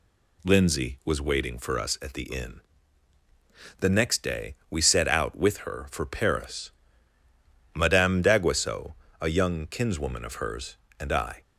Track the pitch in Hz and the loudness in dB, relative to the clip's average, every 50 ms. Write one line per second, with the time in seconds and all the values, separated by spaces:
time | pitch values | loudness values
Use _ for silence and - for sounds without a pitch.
0 | _ _ _ _ _ _ _ _ - 90 98 98 92 87 73 69 64 62 65 - | _ _ _ _ _ _ _ _ 4 6 6 6 8 6 4 0 -2 -4 -6 -8
1 | _ 80 78 71 69 73 71 67 67 64 60 62 - - 64 58 53 - - - | _ -4 -2 -2 0 0 0 0 -2 -4 -8 -8 -8 -6 -4 -4 -4 -4 -6 -6
2 | 69 69 - 71 65 - - 64 60 58 - - _ _ _ _ _ _ _ _ | -8 -10 -10 -10 -8 -6 -8 -8 -8 -10 -12 -18 _ _ _ _ _ _ _ _
3 | _ _ _ _ _ _ _ _ _ _ _ - - - - _ 98 92 95 104 | _ _ _ _ _ _ _ _ _ _ _ -20 -20 -20 -8 _ 0 2 4 2
4 | 120 - - - - 65 64 57 53 52 - _ _ _ 80 82 78 - - 90 | 2 0 -2 -4 -4 -6 -6 -6 -8 -10 -14 _ _ _ -4 2 2 4 4 4
5 | 80 65 71 80 73 - - - 80 104 107 - - - 50 60 67 - - - | 2 2 2 0 0 -2 -2 2 2 2 2 0 -10 -10 -10 -10 -12 -12 -8 -8
6 | - - - - 117 95 69 55 - - - - - - _ _ _ _ _ _ | -8 -8 -4 -2 0 0 0 0 -4 -8 -12 -14 -14 -16 _ _ _ _ _ _
7 | _ _ _ _ _ _ _ _ _ _ _ _ _ _ _ - 82 85 95 92 | _ _ _ _ _ _ _ _ _ _ _ _ _ _ _ 0 2 6 6 6
8 | 92 92 92 92 87 98 107 104 90 78 69 - - - 55 - - - - - | 6 6 2 4 6 6 6 6 4 2 0 0 -2 -4 -6 -6 -10 -12 -16 -18
9 | _ - _ _ 82 82 80 92 92 87 87 80 78 - - - 120 117 92 76 | _ -20 _ _ -4 0 2 2 2 2 0 -4 -6 -8 -4 -4 -2 -2 -2 -2
10 | 71 65 62 58 58 57 - - 64 53 55 58 62 - - _ _ _ - _ | -4 -6 -6 -8 -10 -10 -8 -6 -6 -6 -6 -8 -12 -14 -16 _ _ _ -16 _
11 | 73 71 80 69 55 58 - - _ _ _ | -4 -2 0 0 -2 -4 -10 -16 _ _ _